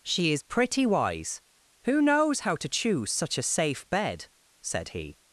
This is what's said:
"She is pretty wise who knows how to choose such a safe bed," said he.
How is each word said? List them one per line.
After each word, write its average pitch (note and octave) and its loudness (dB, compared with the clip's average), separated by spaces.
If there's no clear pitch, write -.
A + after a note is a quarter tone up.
"She E3+ 0
is D3 0
pretty B3+ 0
wise G#2 0
who C#4+ 4
knows D4 4
how F3+ 0
to - -6
choose D#3 0
such - -2
a B2+ -2
safe - -2
bed," D#3 -4
said - -6
he. D2+ -10